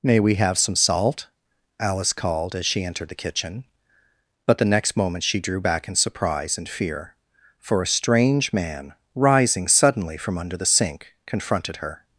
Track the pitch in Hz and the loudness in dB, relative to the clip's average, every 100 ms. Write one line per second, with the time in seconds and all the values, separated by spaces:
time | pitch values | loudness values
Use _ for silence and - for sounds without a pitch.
0 | 139 113 104 104 95 92 - 92 - 87 | 6 6 4 4 2 2 0 0 0 2
1 | 110 - - _ _ _ _ - 107 95 | 0 -2 -14 _ _ _ _ -6 -4 -2
2 | 90 - 95 80 87 90 - 104 90 85 | -2 -2 -2 -2 -4 -4 -4 -4 -4 -8
3 | 82 90 87 - - 104 127 _ _ _ | -12 -8 -6 -6 -8 -12 -16 _ _ _
4 | _ _ _ _ - 117 104 104 - - | _ _ _ _ 2 4 4 4 2 -2
5 | 95 87 - 104 92 95 92 82 - 92 | -2 -2 -2 -2 -2 -2 0 -2 -2 -2
6 | - - 87 76 78 - 85 - 92 76 | -2 -2 -2 -2 -4 -6 -8 -4 -4 -4
7 | - _ _ _ _ _ - 95 90 - | -12 _ _ _ _ _ -2 -2 0 -2
8 | - 117 127 143 131 104 82 73 69 - | 2 4 4 2 0 -2 -2 -8 -14 -20
9 | _ 131 139 135 123 98 90 - 139 123 | _ 2 4 6 4 0 2 4 4 4
10 | 85 80 - 90 87 87 92 - 90 73 | -6 -6 -6 -6 -6 -4 0 2 0 -4
11 | - _ - 104 - 98 - - 76 78 | -18 _ -8 -6 -2 -2 -2 -10 -10 -12
12 | _ | _